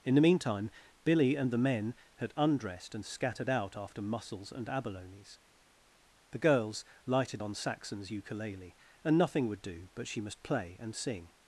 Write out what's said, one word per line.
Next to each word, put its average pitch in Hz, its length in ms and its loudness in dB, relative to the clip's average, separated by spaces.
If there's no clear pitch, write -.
In 131 120 4
the 147 60 10
meantime 127 500 4
Billy 151 320 4
and 135 160 0
the 120 60 0
men 120 380 2
had - 180 -4
undressed 117 600 0
and 104 100 -8
scattered 123 440 -4
out 113 280 -2
after 101 240 -8
mussels 104 500 -6
and 120 160 -8
abalones. 98 720 -8
The 123 80 -8
girls 117 460 4
lighted 127 380 0
on 104 140 -4
Saxon's 104 560 -8
ukulele 101 680 -8
and 160 140 6
nothing 156 300 4
would 104 160 -4
do 90 320 -10
but 120 120 -8
she - 140 -6
must 104 220 -10
play 98 360 -4
and 110 160 -8
sing. 90 360 -8